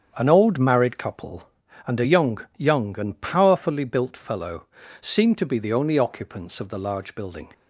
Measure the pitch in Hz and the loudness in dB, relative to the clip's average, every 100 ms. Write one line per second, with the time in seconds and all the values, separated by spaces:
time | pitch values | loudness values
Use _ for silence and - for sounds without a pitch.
0 | _ - 127 175 220 151 131 123 123 - | _ -2 6 6 6 2 2 4 2 -2
1 | 104 - 87 87 - _ _ - - 117 | -10 -10 -14 -14 -18 _ _ -14 -6 -2
2 | 123 175 139 107 - _ 143 147 104 101 | 2 4 2 -4 -12 _ 0 0 -2 -6
3 | 104 - - 170 196 180 - 147 131 131 | -8 -8 -4 4 4 4 0 -4 -2 -2
4 | 123 - - 101 85 85 _ - - - | -2 -8 -10 -8 -6 -10 _ -20 -20 -18
5 | - - 226 220 156 123 104 117 151 147 | -2 2 2 2 0 -2 0 0 2 0
6 | 120 - 101 101 87 - 101 101 98 98 | 0 -4 -12 -12 -14 -12 -10 -8 -6 -6
7 | 92 - 98 82 69 - | -8 -12 -12 -12 -18 -20